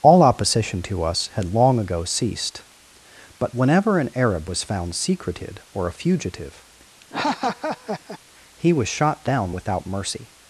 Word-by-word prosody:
All 175 Hz, 0 st, +11 dB
opposition 105 Hz, -, +3 dB
to 95 Hz, -4 st, -4 dB
us 85 Hz, +3 st, 0 dB
had 95 Hz, -5 st, -3 dB
long 125 Hz, +3 st, +6 dB
ago 90 Hz, -6 st, -3 dB
ceased, -, -, -2 dB, 0.7 s
but -, -, -3 dB
whenever 180 Hz, -, +4 dB
an 140 Hz, -7 st, 0 dB
Arab 110 Hz, -11 st, 0 dB
was 90 Hz, 0 st, -2 dB
found 85 Hz, -5 st, -5 dB
secreted 135 Hz, -, -3 dB
or 95 Hz, -3 st, -3 dB
a 85 Hz, -, -5 dB
fugitive, 165 Hz, -, -3 dB, 1.9 s
he 170 Hz, -, +3 dB
was 135 Hz, -9 st, +1 dB
shot 150 Hz, 0 st, 0 dB
down 120 Hz, -8 st, 0 dB
without 90 Hz, 0 st, -5 dB
mercy. 95 Hz, 0 st, -6 dB
105 Hz, 135 wpm, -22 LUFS, 90-140 Hz, 1.9 s, All